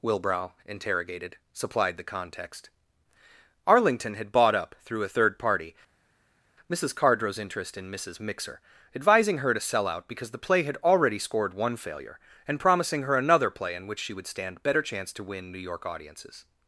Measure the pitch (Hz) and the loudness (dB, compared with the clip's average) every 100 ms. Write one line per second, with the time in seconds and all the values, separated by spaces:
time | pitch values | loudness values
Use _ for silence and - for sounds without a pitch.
0 | 117 104 98 90 90 _ - 101 107 90 | 0 0 0 -2 -4 _ -14 -10 -2 -2
1 | 87 90 87 - _ - 107 113 95 85 | -2 -10 -10 -14 _ -8 -2 0 0 -2
2 | - 98 87 85 90 - - _ _ _ | -8 -8 -8 -10 -14 -14 -20 _ _ _
3 | _ _ _ - _ _ - 233 208 120 | _ _ _ -20 _ _ 6 6 6 0
4 | 113 104 104 120 113 104 82 - - 110 | -6 -8 2 6 6 6 -2 -14 -8 -4
5 | 98 120 110 - 113 95 82 _ _ _ | -2 4 4 4 0 0 -2 _ _ _
6 | _ _ _ _ _ _ _ 170 143 - | _ _ _ _ _ _ _ -4 -4 4
7 | 139 113 107 98 101 101 92 98 95 95 | 4 4 0 -4 -8 -8 -10 -12 -10 -10
8 | - 85 107 - - - _ _ _ 254 | -10 -8 -8 -8 -10 -14 _ _ _ 0
9 | 240 220 208 160 131 107 - 117 98 82 | 6 6 4 0 0 -2 0 0 0 -4
10 | - 117 117 117 - 185 147 - 170 185 | -10 -12 -12 -12 0 0 0 0 4 6
11 | 135 104 - 110 101 92 117 117 - 76 | 4 0 -4 -2 -2 -2 -4 -4 -8 -10
12 | 58 - _ - - 147 190 180 165 151 | -14 -18 _ -16 -8 0 4 4 2 -2
13 | 135 135 139 165 113 - 92 87 98 104 | 0 0 4 4 4 -2 -6 -6 -8 -8
14 | - 98 - - 95 90 143 151 - 101 | -8 -10 -10 -8 -8 -4 0 0 -2 -8
15 | 95 - 98 95 92 92 90 85 90 80 | -8 -12 -10 -10 -10 -12 -10 -8 -8 -10
16 | 76 76 - - _ _ | -14 -18 -20 -20 _ _